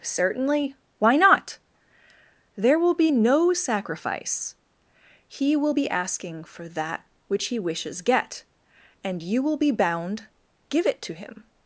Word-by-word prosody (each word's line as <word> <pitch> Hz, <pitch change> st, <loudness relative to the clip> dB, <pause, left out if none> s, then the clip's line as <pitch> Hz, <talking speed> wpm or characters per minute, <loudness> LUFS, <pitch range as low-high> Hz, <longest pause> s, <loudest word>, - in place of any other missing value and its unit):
"Certainly. 275 Hz, +9 st, -1 dB, 0.2 s
Why 225 Hz, +4 st, +5 dB
not? 390 Hz, +6 st, +5 dB, 1.0 s
There 240 Hz, +8 st, +4 dB
will 345 Hz, +1 st, +3 dB
be 320 Hz, -1 st, +3 dB
no 285 Hz, +7 st, +4 dB
sacrifice. 240 Hz, -, -3 dB, 0.7 s
He 285 Hz, +1 st, -1 dB
will 295 Hz, 0 st, +1 dB
be 290 Hz, -1 st, 0 dB
asking 180 Hz, -3 st, -4 dB
for 170 Hz, 0 st, -15 dB
that 160 Hz, 0 st, -6 dB, 0.2 s
which 200 Hz, 0 st, -1 dB
he 240 Hz, -, -4 dB
wishes 170 Hz, -1 st, -5 dB
get; 250 Hz, +7 st, 0 dB, 0.6 s
and 185 Hz, -3 st, -5 dB
you 220 Hz, +10 st, -1 dB
will 305 Hz, +1 st, 0 dB
be 295 Hz, 0 st, +2 dB
bound 190 Hz, -2 st, -2 dB, 0.4 s
give 325 Hz, +6 st, +1 dB
it -, -, -1 dB
to -, -, -7 dB
him." -, -, -17 dB
245 Hz, 140 wpm, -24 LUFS, 180-295 Hz, 1.0 s, Why